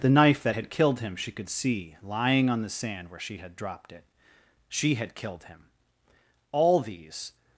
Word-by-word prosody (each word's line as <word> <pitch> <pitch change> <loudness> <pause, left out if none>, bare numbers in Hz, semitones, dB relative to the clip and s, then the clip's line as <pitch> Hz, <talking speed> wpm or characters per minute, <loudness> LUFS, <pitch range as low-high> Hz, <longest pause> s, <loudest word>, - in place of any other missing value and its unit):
The 130 - +4
knife 145 +1 +8
that 115 -5 +1
had 115 -1 -6
killed 140 -6 +3
him 100 -6 -7
she - - -5
could - - -10
see 95 -12 -2
lying 125 +6 +3
on 115 -2 0
the 105 - -6
sand 100 -5 -6
where 85 - -16
she 100 +3 -8
had 90 0 -16
dropped - - -10
it; - - -19 0.6
she 150 0 +2
had 115 -2 -6
killed - - -10
him. - - -21 0.9
All 170 +4 +6
these 85 - -9
115 Hz, 190 wpm, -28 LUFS, 95-135 Hz, 0.9 s, knife